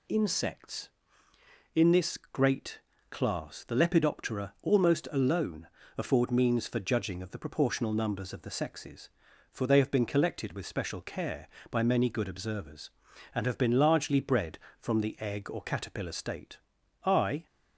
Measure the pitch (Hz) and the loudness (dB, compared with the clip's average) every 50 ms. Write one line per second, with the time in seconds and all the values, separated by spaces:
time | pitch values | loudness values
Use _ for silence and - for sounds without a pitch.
0 | _ - 208 214 214 185 - - - 92 - _ - - - - - _ _ _ | _ -2 0 2 2 2 0 -2 -2 -4 -6 _ -16 -14 -14 -14 -14 _ _ _
1 | _ _ _ _ _ _ _ _ _ - - _ _ _ _ 165 165 170 170 185 | _ _ _ _ _ _ _ _ _ -20 -20 _ _ _ _ 4 6 6 6 4
2 | 175 - - - - _ - - 135 135 135 - _ - - - _ _ _ _ | 2 0 -8 -10 -14 _ 0 2 2 2 2 0 _ -14 -16 -16 _ _ _ _
3 | _ _ - - 131 110 98 82 78 76 - - - - 117 123 156 170 175 170 | _ _ -4 -2 0 0 0 -2 -6 -10 -16 -18 -8 -2 2 2 2 4 4 2
4 | 143 151 - - - - 113 101 101 95 _ _ - - 208 196 180 170 165 160 | 2 2 -2 -4 -6 -4 -4 -4 -4 -6 _ _ 0 2 2 4 4 4 2 2
5 | - - - 139 131 127 165 175 147 92 80 78 82 - _ _ - - _ - | -2 -4 0 2 2 2 2 0 -2 -4 -6 -10 -14 -18 _ _ -20 -10 _ -8
6 | 120 - 135 123 123 - 120 123 127 123 123 117 - - - 113 92 - 123 120 | 0 2 2 2 2 2 2 2 4 4 2 0 -2 -2 -6 -6 -2 0 -2 -2
7 | 98 - 92 90 92 92 - - - 151 - - 143 120 - - 117 110 110 110 | -2 -4 -6 -6 -8 -8 -10 -10 -10 -6 0 0 0 0 2 -2 -2 0 0 0
8 | 110 107 101 95 95 - - 92 - 101 - - 143 127 - - - 78 73 - | 0 -2 -2 -4 -6 -8 -10 -10 -10 -10 -6 -6 -8 -8 -8 -14 -16 -16 -16 -18
9 | - - _ _ _ _ - _ _ _ _ - 131 117 139 143 131 - - 131 | -20 -20 _ _ _ _ -20 _ _ _ _ -6 2 6 6 6 6 4 2 2
10 | 120 - - 139 156 175 - - - 98 90 98 92 - - 135 104 - - 90 | 2 4 2 2 2 2 -2 -6 -10 -8 -8 -10 -10 -6 -6 -6 -6 -4 -8 -10
11 | - - - 185 175 139 80 73 76 _ - - - - - 117 117 120 127 120 | -10 -10 -8 -6 -4 -4 -6 -8 -10 _ -20 -20 -16 -4 -2 2 2 4 4 4
12 | 123 120 - 113 104 92 87 95 101 110 107 104 82 73 76 76 - - _ _ | 2 2 0 -2 -4 -4 -6 -6 -6 -6 -6 -6 -8 -10 -16 -18 -18 -20 _ _
13 | _ _ - - - - - 120 110 127 117 - 127 117 120 127 147 156 165 160 | _ _ -20 -20 -20 -8 -6 -2 -2 -2 0 2 2 4 4 4 6 6 4 4
14 | - - 143 139 135 - 131 110 87 80 - - - - - _ - - 113 110 | 2 2 0 0 2 2 0 0 0 -2 -10 -14 -20 -20 -20 _ -4 0 0 2
15 | 104 110 - - 110 104 101 104 104 - - 107 - - 147 127 - - _ 107 | 0 0 -4 -4 -6 -6 -6 -6 -8 -8 -10 -8 -6 -4 -6 -6 -6 -8 _ -8
16 | 92 85 80 - - - 95 78 - _ - - _ _ _ _ _ _ _ _ | -8 -6 -8 -8 -6 -6 -8 -8 -10 _ -20 -20 _ _ _ _ _ _ _ _
17 | - 185 196 156 104 98 127 160 - _ _ _ _ _ _ | 0 2 2 2 2 0 -2 -4 -8 _ _ _ _ _ _